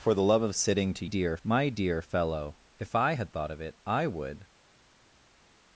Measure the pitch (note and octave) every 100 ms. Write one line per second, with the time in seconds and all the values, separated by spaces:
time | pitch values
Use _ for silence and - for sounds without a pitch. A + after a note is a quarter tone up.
0 | - G2 G2 A2+ A2 G2 - G2+ F#2+ F2+
1 | E2+ G2+ F2 E2 G#2+ A#2+ C#3+ G#2+ F#2 E2
2 | - F2+ E2 D#2 D2 - _ - - A#2
3 | C3+ D#3 G2 D#2+ D2+ D#2 D#2+ - - A#2
4 | D#3+ E2 C#2 D2 - _ _ _ _ _
5 | _ _ _ _ _ _ _